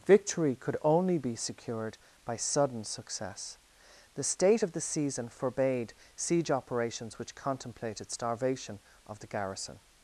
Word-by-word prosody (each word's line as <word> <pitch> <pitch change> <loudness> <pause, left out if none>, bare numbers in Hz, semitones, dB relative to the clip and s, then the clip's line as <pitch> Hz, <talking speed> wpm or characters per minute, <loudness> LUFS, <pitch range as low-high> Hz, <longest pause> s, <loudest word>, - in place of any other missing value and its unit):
Victory 180 - +7
could - - -3
only 170 +4 +5
be 125 -6 -3
secured 110 -1 -5 0.3
by 120 -1 -4
sudden 125 -1 +2
success. - - -6 0.6
The 140 - -4
state 200 - +6
of 205 -6 +2
the 165 - -4
season 140 -6 -1
forbade 130 -3 0 0.2
siege 170 -2 +2
operations 120 -4 -1
which 120 - -9
contemplated 120 -6 -6
starvation 120 -2 -2 0.3
of 105 0 -13
the - - -14
garrison. 95 -2 -5
130 Hz, 130 wpm, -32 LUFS, 115-150 Hz, 0.6 s, Victory